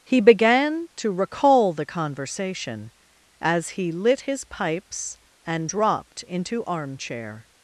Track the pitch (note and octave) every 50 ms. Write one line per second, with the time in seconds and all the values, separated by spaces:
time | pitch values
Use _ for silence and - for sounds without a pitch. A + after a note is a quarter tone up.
0 | _ - B3+ B3+ G#3 A#3 A3+ F#3 A3 A3 A#3+ C4 C#4+ D4+ D#4 E4 E4+ - _ -
1 | - A3 F#3 F3 G3 - - - - C#4 C4+ B3+ A3 F#3 D#3+ D#3 D3+ - - F3
2 | D#3+ D3 C#3 C#3 C#3 - - - G3 F#3+ F#3 - - C3+ A2+ G#2+ G#2 A2+ _ _
3 | _ _ _ _ _ _ _ _ - D#3 E3+ E3+ E3 - - - F#3 E3+ D#3+ E3+
4 | G3+ A#3 C#4 - - - C#4 C4+ - _ - - G3+ E3 D#3+ F3 _ _ - -
5 | - - - _ _ _ _ _ _ E3+ E3 E3 D#3+ D#3 - G#3 A3 G#3+ E3+ -
6 | - _ _ - - - F3+ F3+ F3+ - A#3 A#3+ - - F3 E3 D3 C#3 C3+ C3+
7 | - - C3+ A#2 A2+ G#2+ G#2+ A2 - _ _ _